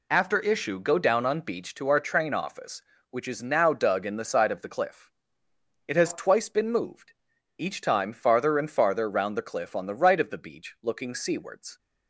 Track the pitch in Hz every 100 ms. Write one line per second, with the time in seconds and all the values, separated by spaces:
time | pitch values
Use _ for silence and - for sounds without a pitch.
0 | _ 156 190 202 208 214 - 95 98 170
1 | 135 117 127 156 160 90 90 - 135 147
2 | 190 175 156 107 73 - - - _ _
3 | _ 127 131 113 123 151 170 131 117 95
4 | 98 107 113 127 107 98 98 - 104 -
5 | _ _ _ _ _ _ _ _ - 147
6 | 165 - - 208 - 208 220 233 104 -
7 | _ _ _ _ _ - 170 - - 107
8 | 98 117 127 117 147 147 151 - 104 98
9 | 110 98 104 107 - 95 87 104 92 107
10 | 180 185 147 90 82 73 - _ 117 110
11 | 123 123 - 135 95 - - - _ _